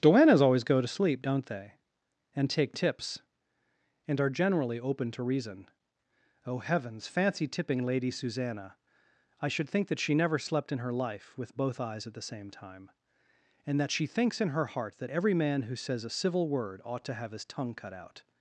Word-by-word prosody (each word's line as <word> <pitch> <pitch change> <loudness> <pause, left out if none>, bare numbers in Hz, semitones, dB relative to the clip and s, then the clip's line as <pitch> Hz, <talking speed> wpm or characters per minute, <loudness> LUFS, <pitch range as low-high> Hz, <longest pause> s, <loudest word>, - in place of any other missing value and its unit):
"Duennas 200 - +10
always 130 -3 +7
go 130 +2 +4
to 120 - -3
sleep, 145 -1 +1
don't 135 -1 0
they; 100 +1 -10 0.6
and 140 -1 +1
take 145 -1 +1
tips; - - -1 0.9
and 145 -2 0
are 140 -1 +3
generally 145 -7 +1
open 130 -1 -2
to 120 - -8
reason?" 115 -7 -3 0.7
"Oh, 125 0 -4
heavens! 120 -8 -2
Fancy 180 -5 +1
tipping 140 -5 -1
Lady 125 0 0
Susanna! 120 -6 -5 0.6
I 145 - 0
should 160 0 -1
think 200 +3 0
that - - -1
she 150 - +2
never 160 -1 +3
slept 150 0 -2
in 140 - -1
her 125 0 -4
life 120 -6 -5
with 125 -3 -9
both 135 -1 -1
eyes 110 -2 -6
at 115 - -12
the - - -13
same 105 -4 -9
time, 95 -1 -17 0.8
and 140 -1 0
that 145 -1 +1
she 155 - +1
thinks 230 - +1
in 195 -11 0
her 160 -2 +1
heart 115 -6 -7
that 125 0 -7
every 175 +9 +2
man 145 -5 +2
who 125 +3 -7
says 120 -1 -4
a 115 - -8
civil 180 -3 +1
word 115 -10 -3
ought 120 0 -7
to 135 - -5
have 115 -2 -8
his 110 - -9
tongue 125 -5 -6
cut 105 -3 -12
out." 95 - -16
130 Hz, 200 wpm, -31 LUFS, 120-150 Hz, 0.9 s, Duennas